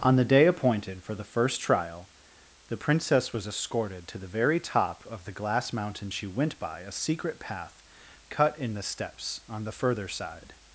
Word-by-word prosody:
On 130 Hz, 0 st, +7 dB
the 125 Hz, -1 st, +6 dB
day 135 Hz, +5 st, +9 dB
appointed 110 Hz, -, +2 dB
for 110 Hz, -, -6 dB
the 105 Hz, 0 st, -8 dB
first 120 Hz, +3 st, +1 dB
trial, 85 Hz, +2 st, 0 dB, 0.6 s
the -, -, -4 dB
princess 150 Hz, -5 st, +2 dB
was 110 Hz, -3 st, -4 dB
escorted 105 Hz, -4 st, -3 dB
to -, -, -9 dB
the 95 Hz, 0 st, -11 dB
very 115 Hz, -, +3 dB
top -, -, 0 dB
of 110 Hz, -6 st, -11 dB
the 100 Hz, -, -9 dB
glass 105 Hz, +6 st, -2 dB
mountain; 105 Hz, -2 st, -5 dB
she 100 Hz, +1 st, -5 dB
went 140 Hz, +11 st, -1 dB
by -, -, -7 dB
a 100 Hz, +2 st, -12 dB
secret 155 Hz, +9 st, -2 dB
path -, -, -9 dB, 0.5 s
cut 150 Hz, 0 st, +3 dB
in 120 Hz, -5 st, -3 dB
the 100 Hz, -1 st, -6 dB
steps, -, -, -5 dB
on 110 Hz, -1 st, -7 dB
the 110 Hz, -, -6 dB
further 110 Hz, -5 st, -1 dB
side. -, -, -8 dB
110 Hz, 190 wpm, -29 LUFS, 100-130 Hz, 0.6 s, day